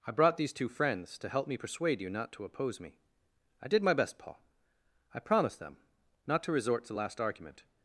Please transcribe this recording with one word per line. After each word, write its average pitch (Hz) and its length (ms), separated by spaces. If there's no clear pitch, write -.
I 113 40
brought 160 260
these 147 160
two 127 140
friends 113 520
to 101 100
help 135 180
me 135 100
persuade 139 460
you 92 80
not 107 240
to 104 120
oppose 123 340
me. 80 200
I - 60
did 202 160
my 185 100
best, 139 240
Paul. - 220
I 123 60
promised 180 400
them 71 200
not 156 200
to 170 80
resort 117 320
to - 80
the 104 60
last 104 240
argument. 82 460